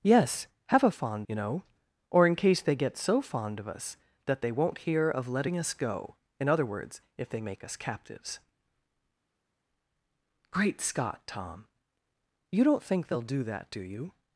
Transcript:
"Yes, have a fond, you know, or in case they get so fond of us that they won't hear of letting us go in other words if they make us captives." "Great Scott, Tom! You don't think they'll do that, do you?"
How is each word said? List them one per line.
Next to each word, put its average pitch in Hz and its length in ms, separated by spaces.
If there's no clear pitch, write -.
"Yes, 202 460
have 269 160
a 226 80
fond, 107 380
you 110 80
know, 107 280
or 175 160
in 170 80
case 185 260
they 147 140
get 127 220
so 240 240
fond 107 380
of 104 80
us - 300
that 131 160
they 117 100
won't 139 280
hear 160 300
of 127 200
letting 143 280
us 165 160
go - 420
in 135 100
other 156 160
words 101 360
if 123 120
they 113 120
make 101 240
us - 120
captives." - 640
"Great 196 320
Scott, - 440
Tom! 90 420
You 214 120
don't 302 200
think 185 240
they'll 120 140
do 127 220
that, 107 260
do 104 120
you?" 104 320